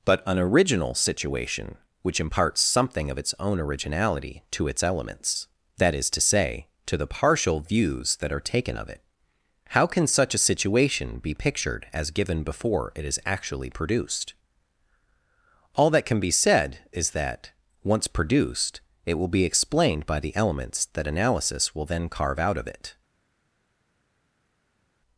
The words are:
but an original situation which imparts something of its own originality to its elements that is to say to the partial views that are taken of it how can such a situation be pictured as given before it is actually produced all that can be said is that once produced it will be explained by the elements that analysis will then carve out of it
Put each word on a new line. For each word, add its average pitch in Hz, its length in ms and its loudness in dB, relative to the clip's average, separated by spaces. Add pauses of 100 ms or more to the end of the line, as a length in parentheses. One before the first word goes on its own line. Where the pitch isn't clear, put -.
but 95 220 4
an 92 140 2
original 92 560 2
situation 64 800 -4 (260)
which 90 180 -2
imparts 80 420 2
something 101 500 0
of 65 60 -6
its - 220 -6
own 98 200 -2
originality 73 920 -4
to 82 160 -2
its 67 140 -2
elements 76 680 -4 (300)
that 87 160 4
is 69 180 -2
to - 100 -2
say 73 460 2 (200)
to 87 100 -2
the 73 100 -2
partial 127 520 2
views 78 580 0
that - 160 -4
are 73 60 -4
taken - 380 -2
of - 120 -10
it - 120 -16 (680)
how 143 180 4
can 170 200 2
such - 260 2
a 110 100 2
situation 98 760 2
be 76 140 -4
pictured - 600 -4
as 78 180 -4
given 87 320 -2
before 78 520 -4
it 76 100 -8
is 69 200 -4
actually 67 440 -4
produced - 640 -4 (1400)
all 151 160 6
that 151 140 4
can 110 140 2
be 92 120 2
said 92 480 4 (120)
is - 200 -2
that 69 400 -4 (320)
once 107 240 2
produced 85 720 0 (240)
it 85 80 0
will 85 160 0
be 92 160 4
explained 92 600 2
by 76 140 -2
the 73 140 -6
elements 78 540 -2
that 76 200 -6
analysis 80 680 0
will 78 100 -4
then 85 240 -2
carve 69 300 -2
out 95 180 0
of 60 100 -6
it - 280 -14 (2250)